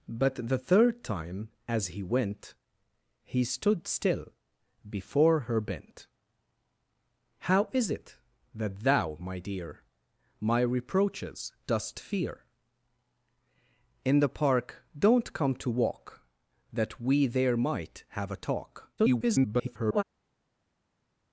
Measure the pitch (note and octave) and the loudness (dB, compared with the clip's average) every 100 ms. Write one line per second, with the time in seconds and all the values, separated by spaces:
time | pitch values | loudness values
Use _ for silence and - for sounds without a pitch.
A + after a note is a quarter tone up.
0 | - A#2 C3+ C3 A#2 B2+ - G3 A#3+ A#3 | -10 0 0 0 -4 -4 4 4 4 2
1 | - F#2 D#2+ F#2+ A2+ _ - A#2 F#2 F#2+ | -6 -4 -4 -8 -10 _ -2 -2 -2 -6
2 | F#2 B2 G2+ G#2 - - _ _ _ _ | -2 0 0 -6 -14 -20 _ _ _ _
3 | _ _ _ B2+ A#2+ - G3+ G3 - - | _ _ _ -2 -2 0 0 0 -2 -2
4 | F#3+ G#2+ - _ _ _ _ _ G#2 G#2 | 0 0 -4 _ _ _ _ _ -8 -8
5 | - C#3+ D#3+ D#3+ A#2+ A2+ G#2+ D#2 - - | -2 2 4 4 0 -2 -2 -8 -10 -20
6 | - _ _ _ _ _ _ _ _ _ | -20 _ _ _ _ _ _ _ _ _
7 | _ _ _ _ - F#3+ G#3 C4 G#3 B2+ | _ _ _ _ 0 2 2 -2 0 -4
8 | - - _ _ _ G#2+ G#2+ G2 A#2+ C#3 | -6 -20 _ _ _ -6 -6 -2 2 2
9 | E2 D#2 F2+ F#2 - F#2+ E2 - _ _ | 0 -6 -6 -6 -6 -6 -8 -12 _ _
10 | _ _ _ _ G#2+ A#2 B2 B2 - F#3+ | _ _ _ _ 0 2 2 0 0 0
11 | G3+ - E2+ - - _ - A2 - - | 0 -2 -10 -10 -14 _ -2 -2 -2 -10
12 | - G3 A2+ - _ _ _ _ _ _ | -6 -4 -2 -6 _ _ _ _ _ _
13 | _ _ _ _ _ _ _ _ _ _ | _ _ _ _ _ _ _ _ _ _
14 | C3 C#3+ C#3+ - D3 B2+ - - _ C#3+ | 2 2 2 0 2 2 -2 -20 _ 0
15 | G3+ B3 - - C#3 C3 B2+ A#2 A2+ - | 4 4 0 -2 -2 0 -2 0 0 -2
16 | - - _ _ _ _ _ A2+ A2 - | -18 -20 _ _ _ _ _ -4 -4 -2
17 | A#2+ C#3+ C3+ B2+ C3 A#2+ C3+ B2 E2 - | 0 2 2 2 2 2 0 -2 -8 -14
18 | - - G2 G2 - A2+ - - - _ | -10 -8 -6 -6 -4 -4 -6 -20 -20 _
19 | A3+ B3 A#3+ G3 A#2+ A#2 B2+ - A2 G#3 | 2 4 2 2 2 0 -2 -2 0 0
20 | - _ _ _ _ _ _ _ _ _ | -4 _ _ _ _ _ _ _ _ _
21 | _ _ _ | _ _ _